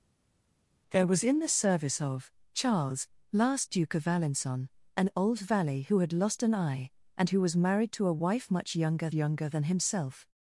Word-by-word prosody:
There 185 -1 +4
was 185 +1 +3
in 275 +5 +4
the 320 - -2
service 180 - +2
of 130 -3 -5 0.2
Charles, 150 - 0 0.2
last 245 +5 +2
Duke 170 -3 -1
of 160 - -1
Alençon, 140 -6 -1 0.3
an 190 0 +2
old 215 +5 +1
valet 180 -9 0
who 200 +9 +2
had 170 -2 0
lost 205 +7 0
an 225 -1 +4
eye, 135 -8 -3 0.3
and 185 -1 +3
who 195 0 +2
was 175 -1 +1
married 200 +5 +2
to 200 -4 0
a 170 - +2
wife 190 +8 -2
much 175 -1 -1
younger 160 0 0
younger 155 0 -1
than 150 0 -2
himself. 175 -3 -1
175 Hz, 180 wpm, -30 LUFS, 150-200 Hz, 0.3 s, There